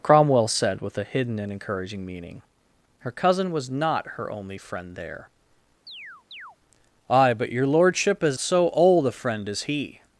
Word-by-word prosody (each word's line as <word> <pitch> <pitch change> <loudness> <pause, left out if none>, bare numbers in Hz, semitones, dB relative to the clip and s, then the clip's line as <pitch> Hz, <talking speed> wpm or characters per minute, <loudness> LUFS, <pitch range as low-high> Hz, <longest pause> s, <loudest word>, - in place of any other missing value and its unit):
Cromwell 145 -6 +6
said, 95 -3 -1
with 100 - -10
a 105 - -3
hidden 120 +1 -4
and 100 -1 -7
encouraging 95 0 -8
meaning, 90 -1 -14 0.6
her 125 - -9
cousin 185 +6 0
was 150 -5 -5
not 155 +4 -2
her - - -9
only 95 -2 -11
friend 90 -1 -13
there. - - -13 1.8
'Aye, 130 -1 +5
but 110 - -5
your 130 +3 0
lordship 185 +5 +3
is 140 -5 0
so 175 +1 +2
old 170 -3 +5
a 120 - -1
friend 110 -2 -6
as 105 0 -4
he.' 145 -2 -6
125 Hz, 160 wpm, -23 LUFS, 100-155 Hz, 1.8 s, Cromwell